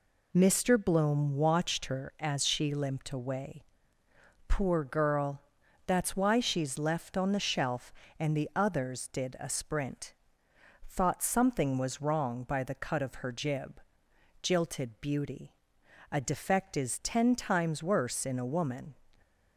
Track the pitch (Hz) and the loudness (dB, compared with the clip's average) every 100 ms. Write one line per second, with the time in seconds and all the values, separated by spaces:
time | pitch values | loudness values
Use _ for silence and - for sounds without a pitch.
0 | _ _ _ 175 190 - - 247 196 165 | _ _ _ 4 6 4 4 4 6 4
1 | 151 147 147 139 156 165 175 - - 131 | 4 2 0 2 4 2 0 -4 -4 -6
2 | 143 - 151 143 - - 151 143 139 135 | -8 -6 -4 -2 -2 0 0 0 -2 -4
3 | - 131 123 131 139 147 - _ _ _ | -6 -6 -4 -6 -8 -14 -20 _ _ _
4 | _ _ - _ - - 190 170 135 156 | _ _ -20 _ 0 2 4 2 0 2
5 | 151 147 143 139 _ _ _ _ - 185 | 2 2 0 -4 _ _ _ _ 0 0
6 | - - 196 233 240 180 147 147 151 165 | 0 0 2 2 2 0 -2 -2 -2 -2
7 | - 196 190 202 - - 131 123 - - | -4 -2 0 0 0 0 0 -2 -8 -20
8 | - - 160 151 151 - 208 160 127 127 | -20 -4 0 0 0 0 0 0 -4 -6
9 | - - 127 - 135 - - 151 131 - | -8 -6 -6 -8 -6 -6 -4 -4 -4 -8
10 | - _ _ _ _ _ - - - - | -16 _ _ _ _ _ -20 -16 -8 2
11 | 180 - - 233 254 - 143 131 131 - | 2 2 0 4 2 4 0 2 -2 -2
12 | 147 156 131 120 123 139 123 135 - 156 | 0 0 0 -4 -4 -4 -4 -6 -4 -2
13 | 135 - 127 123 147 135 135 - - _ | -2 -4 -8 -4 -2 -2 -6 -16 -20 _
14 | _ _ _ - - 180 165 - 123 110 | _ _ _ -10 2 2 2 -4 -8 -6
15 | 147 143 143 135 143 _ _ _ _ - | -2 -2 -2 -8 -14 _ _ _ _ -20
16 | - 151 123 143 - 190 - 151 127 - | -6 -4 -2 -4 2 0 2 -4 -2 -4
17 | - 233 240 247 - 180 165 151 160 202 | -2 2 4 2 2 0 0 -2 0 0
18 | 123 - 135 127 123 165 151 123 131 - | 0 -4 -4 -2 -2 -2 -2 -4 -12 -18
19 | - - _ _ _ | -20 -20 _ _ _